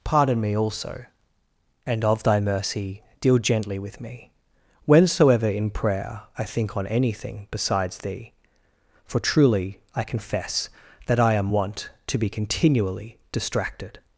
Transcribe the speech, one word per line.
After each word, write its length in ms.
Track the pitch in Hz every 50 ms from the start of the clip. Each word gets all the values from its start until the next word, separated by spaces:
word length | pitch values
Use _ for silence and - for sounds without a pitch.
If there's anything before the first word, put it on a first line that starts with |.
| _
Pardon 380 | - 160 151 143 131 123 113
me 160 | 107 107 104
also, 480 | 107 110 110 - - - - - - 120 _ _ _ _ _ _ _ _ _ _ _ _ _ _ _ _
and 180 | - 120 113 110
of 200 | 107 110 110 -
Thy 160 | 120 104 104
mercy 640 | 101 101 98 98 98 - - 110 101 95 95 - _ _ _ _
deal 160 | - 131 127
gently 420 | 123 104 - 117 110 104 104 98 98
with 220 | 98 98 - -
me, 300 | 123 110 120 120 - _ _ _ _ _ _ _ _ _ _ _ _
whensoever 640 | - 147 160 185 175 - - 165 135 123 110 117 107
in 200 | 98 107 107 107
prayer 520 | 104 - - 107 98 95 95 - 117 104 - _ _
I 60 | - 110
think 320 | - - - 110 104 -
on 120 | 101 95
anything 600 | 101 110 123 131 120 104 - - - - 101 101 _
besides 460 | - 104 - - 104 98 95 90 - -
Thee; 340 | - 101 92 95 117 - _ _ _ _ _ _ _ _ _ _ _ _ _ _ _
for 140 | _ - 120
truly 600 | - - - 156 147 127 110 98 92 95 98 _ _ _ _
I 80 | 123 110
confess 680 | - - 110 - - - 95 - - - - - - _ - - - - _ -
that 120 | - 120 117
I 140 | 120 113 110
am 180 | 104 98 98
wont 380 | 101 104 98 98 101 - - - - _ _
to 100 | - -
be 120 | 113 107 101
continually 880 | - 110 107 101 - - 170 156 143 120 101 92 95 101 101 117 - _ _ _
distracted. 680 | - 113 - - - 113 95 - - - 95 95 - - _ _ _